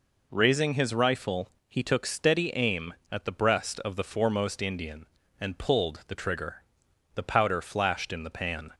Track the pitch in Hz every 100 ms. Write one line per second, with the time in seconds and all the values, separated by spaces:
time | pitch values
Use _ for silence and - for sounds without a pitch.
0 | _ _ _ 98 117 139 151 135 127 113
1 | 127 127 - 90 90 _ _ - - 131
2 | - - 156 160 170 - 120 90 82 -
3 | _ 104 - 95 110 104 - - 101 92
4 | - 107 113 104 101 - 98 90 80 76
5 | 78 _ _ _ 98 90 - 131 85 78
6 | - - - 87 82 - _ _ _ _
7 | _ - - 117 107 90 - 104 98 87
8 | - 85 80 - 87 80 78